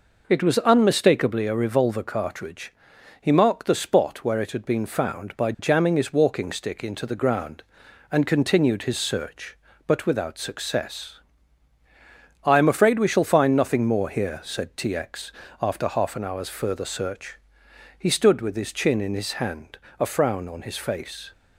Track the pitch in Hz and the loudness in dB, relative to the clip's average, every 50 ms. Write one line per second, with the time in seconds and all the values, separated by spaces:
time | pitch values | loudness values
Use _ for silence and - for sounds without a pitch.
0 | _ _ _ _ _ _ 196 156 185 170 135 233 - 226 233 240 226 202 - - | _ _ _ _ _ _ 0 2 2 2 2 2 4 4 4 6 6 4 2 6
1 | - 190 151 - - 113 104 113 107 107 110 113 117 113 110 135 127 120 107 110 | 6 4 6 6 2 -2 0 -2 -2 0 0 0 -2 2 2 2 2 2 0 -4
2 | 98 - - 113 95 87 - - - 82 85 - - - _ _ _ _ _ - | -8 -4 -4 -4 -4 -4 -6 -10 -12 -12 -12 -14 -18 -18 _ _ _ _ _ -20
3 | - - - _ _ 156 147 165 202 233 190 - - - 165 - - - - 165 | -20 -20 -20 _ _ 2 4 6 6 4 2 0 0 -2 0 0 0 4 4 4
4 | 92 71 - - - 120 110 110 107 - - 110 104 - 120 113 107 101 - - | 4 2 -6 -6 -4 -2 -2 -2 -2 -4 -6 -8 -4 -2 -2 -2 -2 -2 -2 -2
5 | 135 98 - 85 98 104 - - 120 113 113 - - - 151 160 170 170 170 151 | -2 -2 -4 -8 -12 -14 -6 -4 -4 -4 -2 -4 0 2 2 4 4 2 2 0
6 | 131 - - 147 156 135 - - 92 87 - - - 104 90 - - 110 104 - | 0 0 2 2 2 2 2 -4 -6 -6 -8 -8 -8 -8 -8 -8 -8 -10 -8 -8
7 | - 113 120 104 127 131 117 101 80 76 78 - _ _ _ _ - - - - | -6 -6 -4 0 0 0 0 0 -4 -8 -14 -18 _ _ _ _ -20 -20 -20 -20
8 | _ _ - 151 143 - 165 147 135 - - 185 151 127 110 104 - 127 113 - | _ _ 0 0 2 2 2 2 4 4 4 4 4 4 2 0 -2 -6 -4 -4
9 | - - - 87 73 - - - - - - _ _ _ _ _ _ - 156 - | -4 -4 -4 -4 -6 -8 -12 -16 -18 -18 -18 _ _ _ _ _ _ -2 -2 0
10 | - 180 143 107 87 80 - - - - 104 - - - - 113 - - - - | 0 -2 -2 -2 -4 -6 -8 -10 -12 -12 -10 -10 -8 -4 -4 -4 -4 -4 -14 -16
11 | - - - - _ _ _ _ _ _ _ _ _ _ _ _ _ _ _ _ | -16 -18 -20 -20 _ _ _ _ _ _ _ _ _ _ _ _ _ _ _ _
12 | - - - - - _ _ _ - 143 139 143 147 160 - - 208 220 240 226 | -20 -20 -20 -20 -20 _ _ _ 2 4 6 6 6 4 4 4 4 4 4 2
13 | 220 185 - 190 165 - - 156 139 135 135 135 127 - - 120 117 113 113 104 | 0 2 2 0 2 4 4 4 6 4 4 2 2 2 0 0 2 0 0 0
14 | 98 - - 110 101 90 76 78 - - - - 90 80 _ - - 113 92 82 | -2 -2 -2 -4 -4 -4 -6 -10 -12 -10 -8 -8 -8 -8 _ -6 -6 -4 -4 -4
15 | 80 _ - - - - _ - - - - _ - 104 95 - 120 104 - 113 | -8 _ -14 -16 -16 -16 _ -20 -20 -20 -8 _ -4 -4 -2 -2 -4 -2 0 -2
16 | 101 - - - 101 95 92 95 90 - - - - 104 92 87 92 - - - | -2 -2 -4 -8 -8 -8 -8 -8 -8 -10 -8 -6 -4 -4 -4 -4 -6 -8 -6 -6
17 | 98 92 98 - - - - _ _ _ _ _ _ _ - - - - _ _ | -6 -6 -6 -10 -14 -18 -18 _ _ _ _ _ _ _ -20 -20 -20 -20 _ _
18 | - 180 - - - 214 170 123 113 107 98 110 101 - - - - 165 127 107 | -2 -2 0 4 6 4 4 4 -2 -4 -4 -4 -6 -6 -6 0 0 2 2 2
19 | 101 98 101 101 104 - - - 131 101 80 78 78 _ - - _ - - _ | 0 -2 -4 -6 -6 -8 -6 -4 -4 -4 -4 -8 -14 _ -20 -20 _ -20 -6 _
20 | 123 - - - 151 123 104 92 90 87 85 85 - 107 - - - - 101 85 | -4 -2 2 0 2 2 0 -4 -6 -8 -10 -12 -12 -10 -12 -8 -6 -6 -6 -6
21 | - - - - - - - _ _ _ _ | -8 -12 -14 -16 -16 -18 -20 _ _ _ _